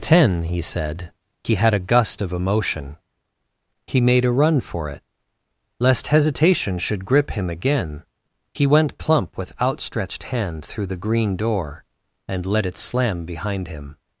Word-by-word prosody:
Ten, 115 - +4
he 85 +1 -3
said, 85 +1 -3 0.3
he 115 - +1
had 110 +2 +3
a - - 0
gust 110 +3 +2
of 90 -2 -5
emotion. 90 -6 -2 0.9
He 130 - 0
made 125 +1 +4
a 125 - +2
run 150 +4 +3
for 80 -9 -6
it, 70 - -12 0.7
lest 125 -1 +5
hesitation 150 - +3
should 95 +1 -1
grip 140 +6 +2
him 95 -5 -4
again, 85 - -2 0.5
he 145 - 0
went 150 +1 +3
plump 155 - 0
with - - -8
outstretched - - -2
hand 90 - -5
through 105 -3 -6
the 95 0 -6
green 105 0 -1
door 95 -9 -4 0.4
and 90 -1 -5
let 105 +1 0
it 90 -2 -5
slam 110 -6 +3
behind 95 +2 -5
him. 75 -3 -12
100 Hz, 155 wpm, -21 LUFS, 85-125 Hz, 0.9 s, lest